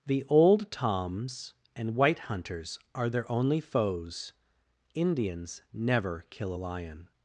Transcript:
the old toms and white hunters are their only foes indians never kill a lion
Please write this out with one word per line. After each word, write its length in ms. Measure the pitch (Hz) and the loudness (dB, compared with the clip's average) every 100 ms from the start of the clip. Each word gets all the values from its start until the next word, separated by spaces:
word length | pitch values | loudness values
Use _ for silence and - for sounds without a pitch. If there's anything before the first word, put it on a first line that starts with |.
| 143 | 0
the 160 | 139 127 | -2 6
old 420 | 151 170 208 208 | 8 8 6 2
toms 840 | - 123 95 90 92 127 - - _ _ - | -2 0 0 -2 -4 -6 -10 -16 _ _ -6
and 200 | 113 117 | -4 4
white 240 | 139 165 | 2 2
hunters 600 | - 98 - 85 82 - _ - | -4 -8 -6 -10 -10 -16 _ -4
are 140 | 120 | -2
their 200 | 120 117 | -2 -2
only 300 | 117 131 156 | 0 0 0
foes 720 | - 127 104 87 85 - - _ _ _ _ _ _ | 0 0 0 -2 -8 -12 -14 _ _ _ _ _ _
indians 680 | 156 180 151 101 85 85 - _ | -2 0 0 -2 -4 -10 -14 _
never 500 | 110 117 123 95 82 - | -4 0 2 0 -6 -12
kill 240 | - 98 | -8 -6
a 100 | 90 | -4
lion 460 | 90 90 82 78 87 _ | -6 -6 -8 -12 -18 _